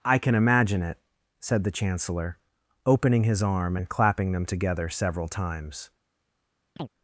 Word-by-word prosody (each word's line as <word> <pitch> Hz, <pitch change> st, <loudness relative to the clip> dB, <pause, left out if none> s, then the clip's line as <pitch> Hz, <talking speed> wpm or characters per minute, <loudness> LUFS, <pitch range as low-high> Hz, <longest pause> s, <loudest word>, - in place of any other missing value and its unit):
"I 130 Hz, +1 st, +5 dB
can 125 Hz, -1 st, +1 dB
imagine 110 Hz, -3 st, +4 dB
it," 85 Hz, -1 st, -6 dB, 0.4 s
said 110 Hz, -4 st, -1 dB
the 105 Hz, -, -1 dB
chancellor, 85 Hz, -3 st, -4 dB, 0.5 s
opening 130 Hz, -3 st, +4 dB
his 110 Hz, -2 st, +1 dB
arm 90 Hz, -3 st, -1 dB
and 90 Hz, 0 st, -5 dB
clapping 100 Hz, -4 st, +2 dB
them 90 Hz, -1 st, -2 dB
together 90 Hz, -2 st, -3 dB
several 90 Hz, -2 st, -3 dB
times. 80 Hz, -5 st, -8 dB
95 Hz, 135 wpm, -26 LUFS, 90-110 Hz, 0.5 s, I